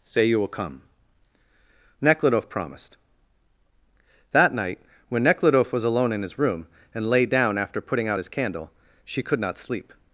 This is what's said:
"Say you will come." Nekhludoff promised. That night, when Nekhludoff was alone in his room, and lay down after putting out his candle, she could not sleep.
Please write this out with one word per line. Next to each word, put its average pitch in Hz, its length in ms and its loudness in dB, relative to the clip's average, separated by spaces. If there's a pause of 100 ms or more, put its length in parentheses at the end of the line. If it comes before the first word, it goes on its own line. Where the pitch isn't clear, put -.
"Say 113 220 2
you 113 140 2
will 101 80 0
come." 73 360 -10 (1160)
Nekhludoff 143 480 2
promised. 78 480 -12 (1300)
That 156 220 4
night, 98 260 -4 (300)
when 120 140 0
Nekhludoff 135 480 4
was 120 120 -2
alone 117 280 0
in 104 100 -4
his 95 180 -8
room, 92 280 -2 (260)
and 110 160 -4
lay 123 160 4
down 117 320 0
after 101 240 -4
putting 117 260 -4
out 104 120 -2
his 92 100 -6
candle, 87 440 -6 (320)
she - 180 -6
could 127 180 -2
not 95 180 -4
sleep. - 340 -8 (220)